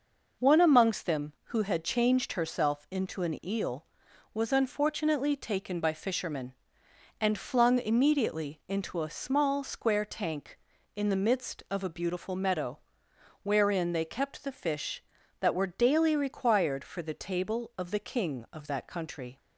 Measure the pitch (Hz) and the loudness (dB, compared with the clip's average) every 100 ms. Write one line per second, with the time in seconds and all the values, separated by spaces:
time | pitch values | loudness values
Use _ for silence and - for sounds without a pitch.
0 | _ _ _ _ 254 311 349 262 226 - | _ _ _ _ 6 8 8 8 6 2
1 | - 156 147 _ _ 226 196 170 - 240 | -2 -2 -2 _ _ -2 0 -2 0 0
2 | 240 254 - - 160 - 151 147 _ 185 | 2 2 0 -4 -4 0 0 0 _ -4
3 | 190 - 170 156 175 226 156 127 _ _ | -4 -2 -4 -4 -4 -4 -4 -6 _ _
4 | _ - _ 214 220 269 262 - 294 294 | _ -20 _ -6 0 2 0 0 -2 0
5 | 302 294 294 285 - 196 - 180 160 156 | 0 0 0 -2 -2 -4 -2 -2 -2 -2
6 | 196 - 170 143 127 - _ _ _ _ | -6 -4 -4 -6 -8 -12 _ _ _ _
7 | - _ 214 208 - 254 240 254 - 233 | -20 _ -2 -2 -2 2 4 4 2 2
8 | 285 294 214 160 147 151 - 196 - 175 | 4 2 0 -2 -6 -10 -6 -6 -4 -4
9 | 156 - - 277 285 277 269 - 226 208 | -4 -6 -2 0 2 0 -6 -4 0 0
10 | 208 - 185 151 - - _ _ _ - | -2 -6 -4 -4 -10 -20 _ _ _ -4
11 | 208 190 202 254 - - - 196 180 165 | 0 2 2 0 -2 -14 -6 -4 -4 -4
12 | 170 170 - 185 190 170 131 139 _ _ | -4 -4 -4 -2 0 0 -4 -8 _ _
13 | _ _ - _ 202 208 202 196 175 170 | _ _ -20 _ 0 2 4 2 0 -2
14 | 160 - 277 - 277 - 175 147 - - | -4 -4 -6 -6 -10 -6 -4 -4 -6 -10
15 | _ _ _ _ 185 147 190 - 240 302 | _ _ _ _ 0 0 -4 2 2 4
16 | 320 302 277 - 247 208 160 135 - - | 2 2 -2 -2 2 4 2 -2 -6 -8
17 | 156 151 - 180 185 233 240 - 175 196 | -6 -8 -4 -4 -2 -4 -6 -8 -4 -4
18 | - 254 175 131 - 156 147 139 - 175 | -2 -2 -2 -4 -8 -12 -6 -6 -4 -8
19 | 160 - 123 127 _ | -8 -8 -12 -12 _